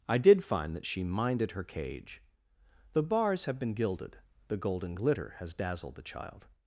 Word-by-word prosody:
I 115 - +4
did 190 +9 +10
find 80 - -2
that - - -10
she 95 - -3
minded 110 +5 0
her - - -6
cage. - - -9 0.7
The 155 0 +4
bars 200 +1 +1
have 135 -2 -3
been 120 -5 -3
gilded, 105 -6 -3 0.3
the 105 - -2
golden 90 -3 -4
glitter 135 +11 0
has 85 -2 -9
dazzled 90 -8 -6
the - - -15
child. - - -12
110 Hz, 180 wpm, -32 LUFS, 90-135 Hz, 0.7 s, did